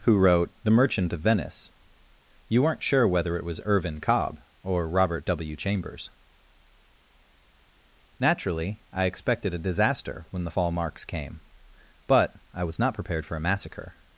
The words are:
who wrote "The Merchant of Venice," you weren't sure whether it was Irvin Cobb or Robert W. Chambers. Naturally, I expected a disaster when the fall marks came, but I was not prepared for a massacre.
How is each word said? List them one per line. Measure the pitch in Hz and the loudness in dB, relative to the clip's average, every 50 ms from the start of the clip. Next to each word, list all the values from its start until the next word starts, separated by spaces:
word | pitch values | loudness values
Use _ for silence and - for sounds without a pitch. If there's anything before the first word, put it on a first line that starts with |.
who | - 123 110 | 6 4 6
wrote | 98 95 92 87 87 87 - - _ - | 6 8 6 6 6 2 0 -4 _ 2
"The | 107 | 4
Merchant | 110 117 131 135 - - 92 85 92 | 4 4 4 2 0 -2 -2 -2 -4
of | 80 | 0
Venice," | 78 107 113 95 73 80 - - - - _ _ - _ - _ - _ _ _ _ _ _ - _ | 0 2 2 2 -2 -4 -6 -8 -8 -8 _ _ -20 _ -20 _ -20 _ _ _ _ _ _ -20 _
you | _ 113 120 139 | _ 2 2 2
weren't | 160 143 - - | 2 -2 -4 -2
sure | - 143 135 120 | 0 2 4 4
whether | 98 87 87 82 85 87 | 4 2 2 0 0 -2
it | 85 78 | -2 -4
was | 85 82 - - | -4 -6 -4 0
Irvin | 107 104 98 82 85 78 78 | 2 2 2 2 -2 -6 -4
Cobb | - - 120 113 76 - 78 - - _ _ _ - | 0 0 2 2 0 -2 -6 -10 -18 _ _ _ -4
or | 95 92 87 82 | -2 -2 0 0
Robert | 80 85 95 95 85 85 78 76 | 0 2 2 2 2 0 -4 -2
W. | - 87 78 82 76 76 | -4 -4 -4 -4 -8 -8
Chambers. | - - 98 104 95 80 - - - - - _ _ _ _ _ _ _ _ _ _ _ _ _ _ _ _ _ _ _ _ _ _ _ _ _ _ _ _ _ _ _ _ _ _ _ _ _ _ _ _ _ _ | -6 -4 -2 -2 -2 -4 -6 -10 -12 -16 -16 _ _ _ _ _ _ _ _ _ _ _ _ _ _ _ _ _ _ _ _ _ _ _ _ _ _ _ _ _ _ _ _ _ _ _ _ _ _ _ _ _ _
Naturally, | 127 147 170 - - 95 85 80 82 92 107 - - _ | 2 2 2 2 -2 -2 -2 -2 -2 -4 -4 -8 -14 _
I | - 92 92 | -4 0 0
expected | 92 - - - - 120 - - 95 85 | 0 -2 -2 -2 -2 -2 0 -2 -4 -4
a | 85 | -2
disaster | 80 95 85 90 107 123 139 - - - - - - - | -4 -2 2 2 2 2 2 -2 -6 -8 -10 -10 -12 -8
when | - 90 87 | -6 -6 -6
the | 82 | -2
fall | - 98 87 85 | -2 0 0 0
marks | 85 85 85 78 - - - | 0 -2 -4 -4 -6 -10 -12
came, | - - 78 73 71 80 78 - - - - - - - - - _ _ _ _ | -8 -8 -8 -6 -8 -12 -16 -20 -20 -20 -20 -20 -20 -20 -20 -20 _ _ _ _
but | - 135 120 92 - - - _ _ - | 2 4 4 4 2 -2 -16 _ _ -6
I | 87 90 | -4 -4
was | 82 80 - | -4 -2 -2
not | 113 131 - | -2 -2 -2
prepared | - 87 - 87 80 78 | -4 -4 -4 -4 -4 -4
for | - 85 | -4 -6
a | 78 | -4
massacre. | 78 87 98 98 - - - - 85 90 - _ _ _ _ | -2 -2 -2 -2 -4 -8 -8 -12 -14 -14 -18 _ _ _ _